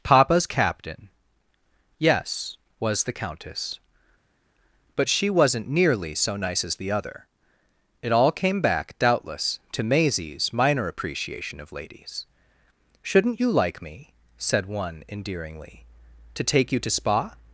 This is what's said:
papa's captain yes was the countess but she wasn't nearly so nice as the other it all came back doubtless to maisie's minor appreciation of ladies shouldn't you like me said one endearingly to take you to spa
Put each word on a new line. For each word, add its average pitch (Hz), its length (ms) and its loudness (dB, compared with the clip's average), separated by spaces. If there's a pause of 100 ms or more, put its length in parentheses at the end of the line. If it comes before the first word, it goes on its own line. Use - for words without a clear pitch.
papa's 165 440 6
captain 90 640 -2 (880)
yes - 580 0 (220)
was 107 240 0
the 123 100 -4
countess - 680 -8 (1160)
but 139 140 2
she 202 200 2
wasn't 139 380 4
nearly 123 480 2
so 104 200 -2
nice 92 280 -2
as 85 120 -6
the 95 140 -6
other - 380 -4 (760)
it 117 100 -2
all 127 200 6
came 190 300 -2
back 85 360 -2
doubtless 117 600 0 (140)
to 117 100 -2
maisie's 113 680 0
minor 123 340 2
appreciation - 720 -8
of 73 120 -14
ladies - 540 -12 (760)
shouldn't 208 380 2
you 247 120 2
like 95 300 0
me 85 320 -16 (240)
said - 280 -2
one 92 440 -6
endearingly 82 760 -10 (480)
to 131 100 -6
take 135 280 2
you 123 80 0
to 113 100 -4
spa 117 440 -2 (200)